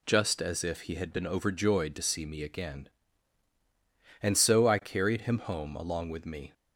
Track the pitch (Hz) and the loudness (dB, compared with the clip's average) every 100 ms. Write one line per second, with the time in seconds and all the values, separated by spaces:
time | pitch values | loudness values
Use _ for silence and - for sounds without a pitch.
0 | - 107 104 - 85 85 85 80 - 82 | 4 4 4 -2 -2 -2 -4 -4 -6 -6
1 | 87 92 87 92 104 87 104 98 78 73 | -4 -4 -2 0 -2 2 2 4 0 -4
2 | - - 78 78 73 - 85 69 69 _ | -4 -4 -6 -8 -8 -6 -8 -8 -14 _
3 | _ _ _ _ _ _ _ _ _ _ | _ _ _ _ _ _ _ _ _ _
4 | - - 104 98 - 110 117 104 - 101 | -20 -4 0 4 6 6 6 4 0 0
5 | 98 117 117 120 - 85 73 76 85 85 | 0 0 0 -2 -2 -6 -6 -8 -4 -4
6 | 82 80 82 76 69 _ _ | -4 -8 -8 -10 -12 _ _